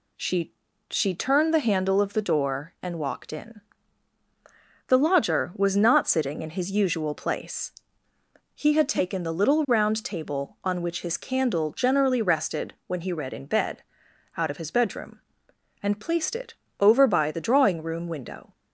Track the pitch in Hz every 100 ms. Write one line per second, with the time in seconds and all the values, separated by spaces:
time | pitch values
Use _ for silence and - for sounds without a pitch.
0 | _ _ - 180 165 _ _ _ _ -
1 | 196 185 - 277 320 311 233 190 185 196
2 | 202 220 208 156 139 135 160 _ 180 170
3 | 143 - - 156 - - _ _ _ _
4 | _ _ _ _ _ _ _ _ _ 254
5 | 302 370 214 156 135 196 196 196 220 277
6 | - 170 143 160 160 170 180 196 190 165
7 | 151 - 170 - 165 - - - _ _
8 | _ _ _ _ _ _ 294 302 285 -
9 | 185 190 165 165 214 302 277 226 214 220
10 | - 175 147 143 - _ 185 180 175 170
11 | 175 - - 262 262 175 156 - 254 277
12 | 269 254 185 156 - 151 113 - _ 180
13 | 180 165 131 120 139 214 85 - _ _
14 | _ _ _ - 160 - 160 240 233 -
15 | - - _ _ _ _ _ _ 202 208
16 | - 330 - - - - _ _ 202 233
17 | 269 175 151 165 185 269 240 170 160 165
18 | 170 165 - - - _ _